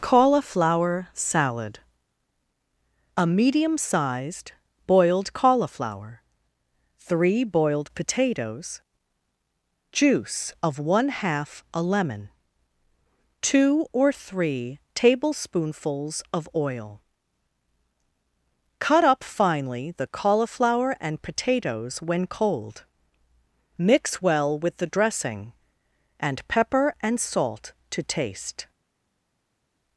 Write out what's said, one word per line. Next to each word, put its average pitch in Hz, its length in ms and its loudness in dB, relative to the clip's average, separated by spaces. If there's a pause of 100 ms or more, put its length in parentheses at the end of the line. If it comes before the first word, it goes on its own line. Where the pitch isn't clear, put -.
CAULIFLOWER 180 1120 2
SALAD. 117 680 -2 (1400)
A 175 120 2
medium 277 500 2
sized 139 760 -4 (340)
boiled 185 440 4
cauliflower, 117 920 0 (760)
three 180 440 0
boiled 151 500 0
potatoes, 165 880 -4 (1080)
juice - 600 0 (100)
of 147 160 -2
one 196 300 2
half 151 640 -4
a 165 120 -4
lemon, 165 460 -2 (1120)
two 277 500 2
or 277 180 2
three 143 680 -6 (160)
tablespoonfuls 160 1300 0 (100)
of 165 220 -6
oil. 123 460 -4 (1800)
Cut 330 260 4
up 269 180 4
finely 143 760 -2
the 131 80 -2
cauliflower 233 960 0
and 156 220 -6
potatoes 131 800 -4
when 170 260 -2
cold, 131 600 -4 (920)
mix 202 480 2
well 151 380 2
with 170 180 -4
the 175 100 -2
dressing, 123 680 -2 (680)
and 139 280 -4
pepper 269 540 2
and 220 180 -2
salt - 540 -4 (160)
to - 140 -6
taste. - 640 -8 (1300)